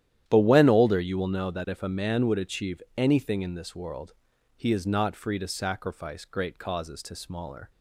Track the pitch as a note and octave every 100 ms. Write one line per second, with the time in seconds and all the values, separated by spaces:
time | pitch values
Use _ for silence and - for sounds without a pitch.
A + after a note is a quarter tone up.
0 | _ _ _ A2+ G#2+ C#3 D3 A2 A#2 F#2+
1 | F2+ F#2 F#2+ F#2+ F#2 F2+ F#2 F#2 F#2+ F#2+
2 | G#2 A#2 A#2+ G2+ F#2 - G2 F2 - -
3 | C3 C#3+ - G2+ F2+ F2 D#2+ F2 F2 C#2
4 | D#2+ _ _ _ _ _ B2 G#2 F#2+ G2+
5 | G#2 - A2 G2+ F#2 - F#2+ G2+ F#2+ -
6 | E2 D2+ - - F2+ - - F2 D#2+ D2
7 | - F#2 - F2 E2 C2 - _